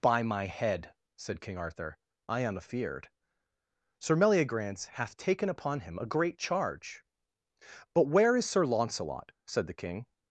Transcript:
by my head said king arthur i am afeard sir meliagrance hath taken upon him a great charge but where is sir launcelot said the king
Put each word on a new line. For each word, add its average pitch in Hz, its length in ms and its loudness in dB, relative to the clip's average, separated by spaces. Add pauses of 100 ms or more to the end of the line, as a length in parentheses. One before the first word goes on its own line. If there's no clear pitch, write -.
by 120 220 4
my 101 240 -2
head 92 480 -4 (200)
said - 260 -8
king 92 180 -8
arthur 82 360 -8 (320)
i 120 120 -2
am 110 180 -2
afeard 87 540 -6 (880)
sir - 160 2
meliagrance 131 720 2 (100)
hath 120 180 -4
taken 190 320 0
upon 143 340 -4
him 85 180 -10
a 117 100 -6
great 165 300 0
charge 139 640 -4 (880)
but 151 140 6
where 214 280 6
is 247 140 2
sir 185 160 4
launcelot 110 680 -2 (140)
said 92 220 0
the - 100 -10
king 92 300 -6 (240)